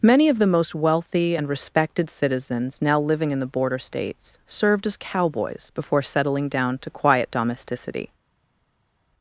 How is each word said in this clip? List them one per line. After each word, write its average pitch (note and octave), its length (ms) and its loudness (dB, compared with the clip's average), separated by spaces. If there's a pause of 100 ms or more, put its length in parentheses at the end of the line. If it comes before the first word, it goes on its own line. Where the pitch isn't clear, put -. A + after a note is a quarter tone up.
Many C4+ 260 6
of A#3+ 100 0
the G#3 80 4
most E3+ 260 2
wealthy E3 640 0
and D3+ 100 -4
respected D#3 600 -2
citizens C3 720 -2
now D3+ 180 2
living D3+ 340 0
in C3+ 80 -2
the C3 60 -2
border B2+ 320 -2
states - 680 -8
served G#3 400 0
as G#3 100 -2
cowboys - 800 -4
before D3 280 0
settling C#3 460 -2
down C3 300 -2
to - 120 -12
quiet C3+ 400 2
domesticity. - 800 -4 (1120)